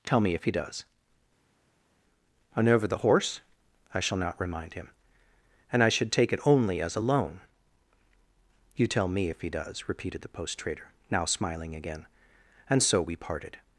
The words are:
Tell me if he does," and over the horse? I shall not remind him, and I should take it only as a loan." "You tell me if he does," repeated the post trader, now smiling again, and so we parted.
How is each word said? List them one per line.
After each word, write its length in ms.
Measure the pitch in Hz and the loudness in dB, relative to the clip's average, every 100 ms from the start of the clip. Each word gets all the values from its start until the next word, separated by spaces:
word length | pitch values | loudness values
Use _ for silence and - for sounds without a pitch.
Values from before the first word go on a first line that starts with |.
Tell 140 | - 127 | 2 2
me 140 | 101 | 2
if 100 | 85 | 0
he 80 | - | -2
does," 340 | 82 71 - - _ _ _ _ _ _ _ _ _ _ _ _ _ _ _ _ | -2 -6 -12 -16 _ _ _ _ _ _ _ _ _ _ _ _ _ _ _ _
and 140 | - 113 | 2 4
over 180 | 117 104 | 4 2
the 120 | - | 0
horse? 420 | 110 160 - - _ _ _ _ _ | 4 4 2 -10 _ _ _ _ _
I 60 | 95 | -4
shall 180 | - 98 | -2 -2
not 220 | 87 - | -4 -4
remind 340 | 90 82 82 | -6 -6 -10
him, 160 | 90 - _ _ _ _ _ _ _ _ | -14 -16 _ _ _ _ _ _ _ _
and 100 | 123 | 4
I 60 | 113 | 4
should 240 | - 113 | 4 0
take 200 | - 120 | 2 2
it 80 | 117 | 2
only 360 | 147 143 107 87 | 4 6 4 0
as 160 | 82 107 | -2 -2
a 40 | |
loan." 400 | 117 139 82 87 - _ _ _ _ _ _ _ _ _ _ _ _ - | 2 2 0 -8 -20 _ _ _ _ _ _ _ _ _ _ _ _ 0
"You 100 | 117 | 0
tell 220 | - 92 | 2 0
me 220 | 95 90 | 0 -2
if 120 | 80 | -4
he 100 | 85 | -6
does," 380 | 80 78 98 - | -6 -8 -10 -8
repeated 340 | - 95 - | -6 -8 -10
the 60 | 90 | -12
post 300 | - 82 - | -10 -10 -8
trader, 340 | - 76 - _ _ | -8 -8 -12 _ _
now 140 | 95 | -2
smiling 500 | 82 - 90 82 82 | 0 -2 -4 -4 -8
again, 320 | 78 80 78 - _ _ _ _ _ - | -10 -10 -10 -14 _ _ _ _ _ 0
and 140 | 135 | 2
so 180 | - 101 | 4 0
we 160 | 82 85 | 0 -8
parted. 420 | - 80 - - _ | -8 -8 -10 -18 _